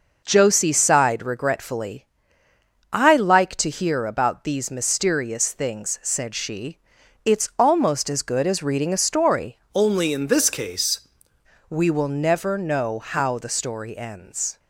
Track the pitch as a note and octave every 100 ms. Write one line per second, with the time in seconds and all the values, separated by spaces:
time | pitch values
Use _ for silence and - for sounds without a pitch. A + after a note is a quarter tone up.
0 | _ _ - G3+ G3+ G3+ E3 D3 - D3
1 | C3 A#2 B2 B2 C#3 - - A#2+ G#2+ A2
2 | _ _ _ _ _ _ _ _ _ G3
3 | C#4+ D4+ F#3 F#3 F#3 - D#3+ - F3+ C#3+
4 | A2 A2+ B2+ - - C#3 B2 B2+ - -
5 | F#3+ D#3 A#2+ A#2 - - C3+ G#2+ G#2 -
6 | - - A#2+ - - G#2 C3 - _ _
7 | _ _ A3 G#3+ - - B3+ E4+ G3 C#3+
8 | - C#3+ - B2+ D#3+ F#3+ C#3+ C#3 D3+ F#3
9 | - D4+ E4 D3 E2+ - _ F#3+ G#3+ G3
10 | E3 C#3+ C#3+ D4+ - - G#2 F2+ - -
11 | _ _ _ _ _ _ _ D#3 F3 D3
12 | C#3+ C#3+ D#3 E3+ G3 G3 E3+ C#3+ A#2 A2
13 | - D#3 C3+ B2 A#2 - C3+ A2 A2 A2
14 | A#2 G2 F2 - - -